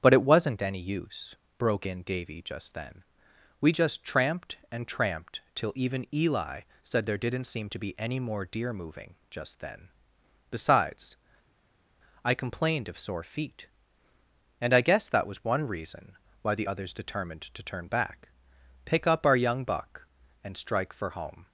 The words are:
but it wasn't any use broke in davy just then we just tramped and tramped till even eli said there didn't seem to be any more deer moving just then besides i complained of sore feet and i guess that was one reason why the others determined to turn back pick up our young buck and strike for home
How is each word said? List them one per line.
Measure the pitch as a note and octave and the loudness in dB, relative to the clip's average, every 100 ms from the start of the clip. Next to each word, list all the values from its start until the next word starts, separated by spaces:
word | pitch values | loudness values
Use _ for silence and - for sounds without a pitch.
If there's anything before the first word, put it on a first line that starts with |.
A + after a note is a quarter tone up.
but | C3 | 10
it | B2+ | 8
wasn't | C3+ E3 D#3 A2 | 8 6 6 -2
any | G2 F#2+ | -4 -4
use | F2 G2 - - - - _ _ | -4 -4 -4 -14 -16 -18 _ _
broke | A#2 G#2 | 0 2
in | F#2+ F#2 | -2 -6
davy | F2 F#2 F2 E2 | -4 -4 -4 -10
just | - C#2+ - | -10 -10 -10
then | - D2 - _ _ _ _ _ _ | -12 -12 -16 _ _ _ _ _ _
we | D3 | 2
just | E3 D#3+ - | 4 0 0
tramped | - C3+ C3 F3 - - - | 0 2 2 0 -8 -18 -10
and | A#2 A#2+ | -8 -6
tramped | - A2 D#2+ F2 - _ - | -2 -2 -2 -10 -16 _ -6
till | G#2+ | -4
even | C3 B2+ C3 - | -2 -2 -2 -4
eli | D3 D#3+ B2 D2+ C#2+ - _ | 0 2 2 -2 -8 -14 _
said | - A#2+ G#2+ | -2 -2 0
there | G2+ | -2
didn't | A#2 B2+ | 0 -2
seem | C3 A2+ G#2 | -4 -4 -6
to | - | -6
be | G2+ - | -6 -4
any | A2+ B2+ | -2 -2
more | B2 G#2 | -2 -4
deer | F#2+ A2 A#2+ | -4 -4 -4
moving | G#2+ E2 - - - _ | -4 -8 -10 -16 -20 _
just | - - - | -10 -10 -10
then | C#2+ - - _ _ _ _ _ _ | -12 -12 -20 _ _ _ _ _ _
besides | A#2 - C3 D2+ - - - _ _ _ _ _ _ _ _ _ _ | -2 6 6 4 -6 -12 -12 _ _ _ _ _ _ _ _ _ _
i | A#2+ | -2
complained | B2+ B2+ - D#3+ D#3 G#2 | 0 -2 -2 -2 0 -6
of | - | -8
sore | - F2 | -6 -6
feet | E2 - D3+ - - _ _ _ _ _ _ _ _ _ | -6 -8 -8 -10 -20 _ _ _ _ _ _ _ _ _
and | B2 | 4
i | B2+ | 6
guess | B2+ G#3 - | 6 4 4
that | A2 G2 | 2 0
was | G2 | -6
one | A2+ C3 C#3+ | -2 0 0
reason | F2 D#2+ - - - _ _ | -4 -6 -12 -18 -20 _ _
why | G#2+ | -2
the | G#2 G2 | 0 -2
others | G2 F#2+ | -4 -6
determined | - - G#2 F2 D#2+ | -8 -8 -6 -8 -10
to | - - | -14 -14
turn | - F2+ F2 | -10 -10 -4
back | A#2 A2 - - _ _ - - - | -2 -2 -8 -20 _ _ -20 -20 -20
pick | - D#3+ - | 0 2 4
up | D#3+ D3+ | 4 6
our | B2+ | 4
young | A#2+ B2+ | 4 0
buck | A#2+ - - - - _ - _ | -2 -4 -4 -20 -20 _ -20 _
and | G2+ F#2+ | -10 -8
strike | - G#2 F#2+ | -2 -2 -2
for | - F#2+ | -6 -6
home | F2 D#2 E2+ - | -6 -10 -10 -20